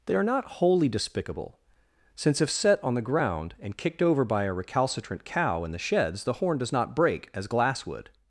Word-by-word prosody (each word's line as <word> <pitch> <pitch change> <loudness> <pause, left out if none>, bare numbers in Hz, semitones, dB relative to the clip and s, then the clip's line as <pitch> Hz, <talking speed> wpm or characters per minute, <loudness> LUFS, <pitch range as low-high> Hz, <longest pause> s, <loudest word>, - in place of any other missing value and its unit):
They - - 0
are - - +3
not 255 +4 +1
wholly 175 -3 +3
despicable; 105 -8 -5 0.6
since 150 0 +1
if 155 - +3
set 205 - +4
on 130 -1 0
the 120 - 0
ground 110 - -1
and 100 0 -10
kicked 170 0 -4
over 165 -6 +5
by 105 -4 0
a 95 -1 -2
recalcitrant 130 +8 -3
cow 85 0 0
in 80 - -7
the 85 - -8
sheds, 100 +2 0
the 125 - -1
horn 165 +1 -1
does 125 -3 -4
not - - -1
break - - +2
as 95 +1 -7
glass 120 +2 +1
would. - - -11
130 Hz, 210 wpm, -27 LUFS, 100-165 Hz, 0.6 s, over